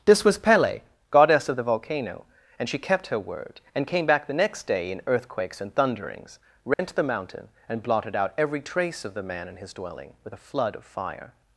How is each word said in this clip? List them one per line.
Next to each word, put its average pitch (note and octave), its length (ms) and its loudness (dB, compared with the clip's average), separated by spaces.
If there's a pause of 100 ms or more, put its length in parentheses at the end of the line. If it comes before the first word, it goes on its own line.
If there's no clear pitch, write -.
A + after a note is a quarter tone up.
"This G#3 200 8
was G3+ 140 6
Pele, D3 420 4 (300)
goddess D3+ 360 8
of C3 100 -2
the A#2+ 120 -2
volcano, A2+ 560 -4 (320)
and A#2+ 100 -4
she C#3 120 -4
kept - 280 0
her A2+ 120 -2
word, F2+ 420 -10 (140)
and C#3 100 0
came E3+ 220 -2
back D3 180 4
the C#3 80 -6
next F#3 300 -2
day F#2 280 -2
in F#2 140 -8
earthquakes A#2 560 -4
and G2 140 -10
thunderings, G2+ 640 -2 (260)
rent F3 300 -2
the F3+ 80 0
mountain, G2+ 460 -6 (200)
and A2+ 140 -6
blotted A2 320 0
out G2 200 0
every D3 260 -2
trace F3 440 -4
of G2+ 80 -8
the G2+ 100 -6
man F2+ 240 -8
and F2+ 120 -14
his F#2+ 160 -14
dwelling D#2+ 480 -12
with - 100 -14
a - 120 -18
flood A2 320 -4
of - 80 -16
fire." - 500 -10 (220)